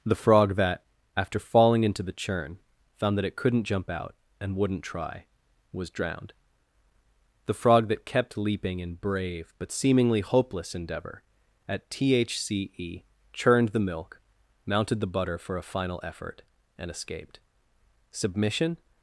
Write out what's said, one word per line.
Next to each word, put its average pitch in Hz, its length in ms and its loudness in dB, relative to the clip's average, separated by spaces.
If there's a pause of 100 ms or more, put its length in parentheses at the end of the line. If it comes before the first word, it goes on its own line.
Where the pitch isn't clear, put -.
The 107 120 2
frog 107 400 6
that 92 260 0 (340)
after 98 220 -2
falling 117 460 6
into 107 180 0
the 95 100 -6
churn 90 460 -6 (400)
found 101 220 2
that 95 60 0
it 92 100 -4
couldn't 117 300 0
jump 95 220 -4
out 87 280 -8 (240)
and 98 160 -6
wouldn't 95 280 -2
try, 76 420 -10 (460)
was 90 200 -8
drowned. - 420 -6 (1120)
The 110 80 -2
frog 117 360 4
that 107 160 -2
kept - 320 -2
leaping 104 420 -4
in 87 160 -8
brave 92 640 -6
but - 120 -10
seemingly 123 500 4
hopeless 101 520 0
endeavor 82 500 -10 (440)
at 98 220 -8
thce 101 1120 -2 (300)
churned 120 360 6
the 113 100 0
milk, 87 400 -4 (460)
mounted 107 340 0
the 104 80 -2
butter 90 300 -2
for 92 200 -8
a 87 60 -8
final 90 400 -6
effort, 82 380 -14 (360)
and 87 120 -10
escaped. - 500 -12 (720)
Submission? 107 680 -2 (260)